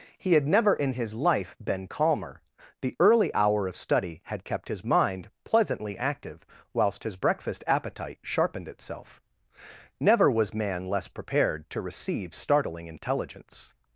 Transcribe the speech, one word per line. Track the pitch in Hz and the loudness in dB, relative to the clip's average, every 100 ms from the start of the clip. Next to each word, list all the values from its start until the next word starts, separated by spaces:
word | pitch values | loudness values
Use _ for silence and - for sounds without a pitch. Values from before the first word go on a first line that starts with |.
| - _ | -20 _
He | 185 | 2
had | 160 139 | 4 4
never | 196 208 | 4 4
in | 175 139 | 2 0
his | 123 113 | 0 -4
life | 110 165 123 92 - | 0 2 2 -2 -8
been | 107 95 95 | -4 -4 -4
calmer; | - 160 131 78 65 _ _ - _ | 0 0 0 -4 -12 _ _ -20 _
the | 131 - | -6 4
early | 190 233 180 | 6 6 4
hour | 98 104 104 95 | 4 4 2 0
of | |
study | - - 135 92 80 | -4 0 0 0 -10
had | - 104 | -8 -8
kept | - 98 - | -4 -6 -4
his | 101 | -6
mind | 104 170 123 95 90 _ | 0 2 2 -4 -10 _
pleasantly | - 226 180 123 107 | 0 2 2 -2 -4
active | 90 131 - 85 80 _ - _ | -4 -4 -4 -10 -14 _ -20 _
whilst | 120 104 - | 0 0 0
his | 113 | -8
breakfast | 92 151 190 - 95 - | -2 -2 0 -4 -6 -2
appetite | 143 - - 76 73 | -2 -2 -8 -10 -10
sharpened | - - 165 - 80 | -4 0 0 -2 -10
itself. | 69 - - - - _ _ _ _ - - - _ | -12 -10 -10 -12 -20 _ _ _ _ -20 -20 -20 _
Never | 156 220 165 | 4 6 6
was | 113 107 | 4 0
man | 110 104 90 92 | 0 -2 -2 -2
less | 98 - | -2 -4
prepared | - - 143 110 78 78 | -12 -4 0 0 -2 -6
to | 117 | -6
receive | 90 - - 147 90 | -6 -6 -4 -4 -6
startling | - - 147 95 85 82 | -10 0 0 0 -8 -10
intelligence. | 82 127 135 82 - - - - _ _ | -10 -4 -4 -4 -10 -16 -16 -18 _ _